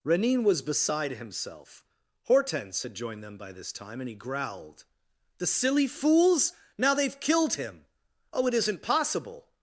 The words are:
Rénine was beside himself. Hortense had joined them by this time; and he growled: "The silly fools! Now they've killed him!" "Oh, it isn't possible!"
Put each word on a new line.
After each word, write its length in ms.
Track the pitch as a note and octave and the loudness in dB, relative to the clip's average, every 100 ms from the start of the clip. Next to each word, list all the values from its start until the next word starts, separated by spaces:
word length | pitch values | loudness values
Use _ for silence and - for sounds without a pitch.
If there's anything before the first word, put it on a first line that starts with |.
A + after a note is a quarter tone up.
Rénine 380 | C#3+ F3 A#3 B3+ | 2 2 4 4
was 180 | G#3+ F#3 | 4 2
beside 500 | D3 D3 - D3+ D3 | 0 -2 0 -2 -4
himself. 720 | A#2 A#2 - - D#2 - - _ _ _ _ | -6 -8 -8 -10 -12 -18 -20 _ _ _ _
Hortense 600 | - C4 C4+ D3+ G2 - | 4 4 4 -6 -4 -8
had 140 | A#2+ | -8
joined 280 | G#2 A#2 G#2+ | -6 -8 -8
them 140 | G#2 G#2 | -12 -12
by 160 | G2 | -12
this 200 | F#2 F#2+ | -12 -12
time; 280 | - G2+ A#2 | -12 -10 -8
and 80 | B2+ | -8
he 60 | |
growled: 720 | G#2 A2+ C#3 B2+ F#2+ D#2 D2+ _ _ _ _ _ _ | -8 -8 -4 -6 -8 -14 -20 _ _ _ _ _ _
"The 80 | F3 | -2
silly 400 | - B3+ C#4+ C#4 | 2 2 2 2
fools! 680 | - D4 D#4+ F4+ E4 - - _ - | 2 4 6 6 4 0 -4 _ 0
Now 180 | C4 | 2
they've 240 | C#4 C#4 - | 2 0 -2
killed 360 | - E4 D#4+ | 2 2 2
him!" 300 | - A#2 E2 _ _ _ _ _ | -2 -6 -10 _ _ _ _ _
"Oh, 140 | B3+ B3+ | 0 2
it 80 | |
isn't 280 | A#3 G3+ F#3 | 2 0 -4
possible!" 680 | - D4 D4 F3+ G#2+ E2+ _ _ | 0 0 0 -4 -6 -14 _ _